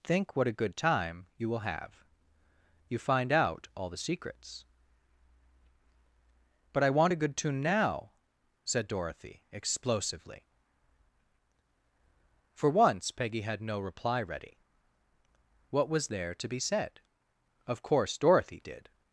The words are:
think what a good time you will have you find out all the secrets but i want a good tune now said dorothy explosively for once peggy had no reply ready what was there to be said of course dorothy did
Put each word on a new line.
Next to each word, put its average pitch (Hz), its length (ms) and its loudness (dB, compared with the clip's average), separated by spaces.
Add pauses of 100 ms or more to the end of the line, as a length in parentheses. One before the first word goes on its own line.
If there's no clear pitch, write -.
think 185 320 0
what 131 120 4
a 120 40 2
good 110 240 -2
time 90 520 0 (100)
you 113 100 -2
will 113 120 -2
have - 440 -6 (880)
you 117 80 -2
find 127 340 2
out 139 440 2
all 92 140 -6
the 87 80 -8
secrets - 680 -8 (2000)
but 135 100 4
i 139 60 6
want 160 240 6
a 180 40 2
good 151 200 0
tune 139 260 -2
now 156 520 0 (520)
said 113 220 0
dorothy 87 640 -6
explosively 101 920 -4 (2000)
for 151 140 2
once 151 420 4
peggy 113 300 -4
had 104 200 -6
no 107 180 -4
reply 117 420 -4
ready 80 360 -10 (1120)
what 139 200 0
was 156 180 -2
there 90 280 -6
to - 120 -10
be 123 120 -6
said - 420 -4 (680)
of 120 160 -4
course 127 340 2
dorothy 139 420 4
did - 300 -14 (240)